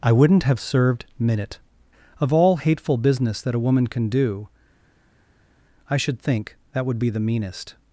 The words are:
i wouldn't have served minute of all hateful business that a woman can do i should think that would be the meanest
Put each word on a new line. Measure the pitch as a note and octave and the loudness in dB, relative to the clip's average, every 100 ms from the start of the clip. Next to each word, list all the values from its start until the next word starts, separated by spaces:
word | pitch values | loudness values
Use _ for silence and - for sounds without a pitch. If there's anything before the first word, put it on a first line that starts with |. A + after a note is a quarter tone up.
i | A#2+ | 4
wouldn't | A#2 D3+ F#3+ | 4 6 4
have | B2+ A#2+ | 2 -2
served | - C3 B2+ A#2+ - - | -2 0 2 0 -10 -4
minute | A#2 A2 G2+ - _ _ _ _ _ _ | -2 -2 -6 -14 _ _ _ _ _ _
of | C#3 | 0
all | D#3 F3+ E3+ | 4 4 2
hateful | D#3 D#3 - B2+ | 0 -2 0 0
business | C3 C3 A#2+ G#2+ | 2 2 -2 -2
that | C3 | -4
a | A#2+ | -2
woman | A#2+ C3 B2 | 0 2 0
can | C3 A2+ | -2 -2
do | B2+ B2+ G2 G#2+ _ _ _ _ _ _ _ _ _ _ _ _ _ _ | 0 -2 -4 -12 _ _ _ _ _ _ _ _ _ _ _ _ _ _
i | C#3+ | -4
should | - B2+ | -4 -4
think | - A2+ G#2+ - _ | -2 -2 -4 -18 _
that | C3+ C3 | -6 -4
would | A2+ | -2
be | A#2+ | -2
the | A2 | -2
meanest | A2 A2+ G2 - - - _ | -2 -2 -4 -10 -18 -20 _